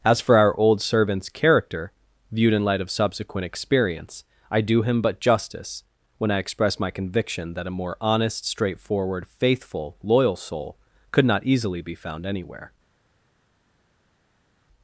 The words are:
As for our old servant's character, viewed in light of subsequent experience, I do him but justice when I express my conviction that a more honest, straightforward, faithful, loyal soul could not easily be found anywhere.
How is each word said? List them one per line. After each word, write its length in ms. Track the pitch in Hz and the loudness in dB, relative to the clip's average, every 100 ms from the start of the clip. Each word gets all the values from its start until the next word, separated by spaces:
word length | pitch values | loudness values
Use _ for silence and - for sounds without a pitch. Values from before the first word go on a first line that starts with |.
As 160 | 110 117 | 4 2
for 180 | - 117 | 6 6
our 200 | 104 - | 6 4
old 240 | 110 104 | 4 4
servant's 480 | - 113 104 98 - | 2 0 2 -2 -6
character, 600 | - 156 151 - 85 87 _ _ _ _ | 0 4 4 2 -10 -10 _ _ _ _
viewed 220 | 110 113 | 2 2
in 100 | 107 | 4
light 180 | 101 98 | 0 0
of 80 | 92 | -2
subsequent 560 | - 104 - 104 98 | -2 -2 -2 -8 -6
experience, 800 | 87 - - 135 104 80 - - _ _ _ | -6 -8 0 2 2 -4 -10 -16 _ _ _
I 120 | 110 | -2
do 200 | 107 113 | 2 2
him 200 | 113 120 | 2 0
but 180 | 110 - | 0 0
justice 640 | 123 110 - - - - _ _ _ _ | 2 2 0 -12 -12 -14 _ _ _ _
when 140 | 110 | 0
I 80 | 98 | 0
express 400 | - - 104 - | -2 0 0 0
my 120 | 95 | -6
conviction 640 | - 95 107 - - 85 | -4 -4 -2 -4 -8 -8
that 140 | 85 87 | -8 -6
a 40 | |
more 260 | 90 90 - | -6 -6 -4
honest, 440 | 110 110 113 - | 0 0 0 -4
straightforward, 800 | - - 104 85 - 104 95 92 87 | -8 -2 -2 -4 -4 -4 -2 -6 -8
faithful, 680 | _ 127 127 - 85 76 - | _ 0 0 -4 -8 -8 -10
loyal 320 | 101 123 127 | 2 2 2
soul 420 | 90 - 80 76 - _ _ _ | -2 -8 -8 -10 -14 _ _ _
could 140 | - | 2
not 200 | 131 101 | 2 2
easily 360 | 127 131 110 87 | 0 0 0 -6
be 140 | 85 | -8
found 300 | 82 85 80 | -12 -12 -8
anywhere. 480 | 92 101 - - - _ _ _ _ _ _ _ _ _ _ _ _ _ _ _ _ _ _ _ _ _ | -6 -6 -8 -16 -18 _ _ _ _ _ _ _ _ _ _ _ _ _ _ _ _ _ _ _ _ _